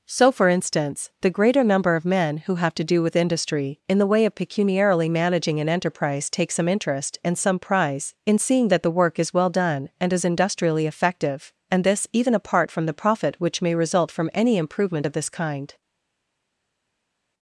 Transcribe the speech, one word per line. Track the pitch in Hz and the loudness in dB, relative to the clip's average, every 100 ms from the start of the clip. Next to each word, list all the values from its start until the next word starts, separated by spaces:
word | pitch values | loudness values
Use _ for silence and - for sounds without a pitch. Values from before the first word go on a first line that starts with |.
So, | - - 254 | -12 4 4
for | - 185 | 6 2
instance, | 180 - 175 147 - - _ | 2 0 -2 -4 -6 -14 _
the | 190 | -2
greater | 175 214 269 | 2 2 4
number | 233 190 180 | 4 2 2
of | 165 | 0
men | 175 190 160 156 | 0 0 0 -4
who | 175 | -4
have | 175 170 | -2 -2
to | - | -2
do | 160 175 | 0 0
with | 165 | 2
industry | 170 170 165 - 151 139 147 - | 0 0 -2 -2 -4 -4 -8 -2
in | 196 | 2
the | 202 | 4
way | 214 | 4
of | 214 | 2
pecuniarily | - 185 - 202 190 202 170 160 | -2 -6 0 0 2 2 2 2
managing | 165 175 180 165 151 | 0 0 0 0 -2
an | 151 | 0
enterprise | 175 170 - 151 139 - | -2 -4 -4 -4 -4 -6
take | - 170 | -4 -4
some | - 170 | -2 -2
interest | 202 - 139 - - | -2 -2 -4 -6 -6
and | 175 175 | -4 -2
some | 202 185 | -2 -2
prize | - 190 156 139 - _ | -2 0 0 -4 -10 _
in | - 208 | 0 0
seeing | - 262 226 | 2 2 2
that | 175 | 2
the | 170 | 2
work | 170 170 - | 2 0 0
is | 160 | -2
well | 175 180 | 0 0
done | 180 175 143 135 _ | 0 -2 -4 -8 _
and | 180 | -2
is | 180 | 0
industrially | 180 175 185 - 165 156 | 0 0 -2 0 0 0
effective, | 156 - 175 - 147 139 - _ _ | -2 -2 -2 0 -4 -4 -14 _ _
and | 185 | 0
this | 185 202 - | 2 0 -2
even | 226 247 | 0 2
apart | 214 - 185 160 | 0 0 0 0
from | - 160 | -2 -4
the | |
profit | 147 208 220 151 - | -2 -2 0 -2 -2
which | 170 - | -4 -2
may | 175 | -2
result | 170 165 185 165 | 0 0 0 0
from | - 160 | -2 -4
any | - 233 208 | 0 2 2
improvement | 156 - 202 160 | 0 -2 -2 -2
of | 147 | -2
this | 156 - | -4 -6
kind. | - 160 143 139 _ _ _ _ _ _ _ _ _ _ _ _ _ _ _ _ _ _ | -6 -6 -6 -10 _ _ _ _ _ _ _ _ _ _ _ _ _ _ _ _ _ _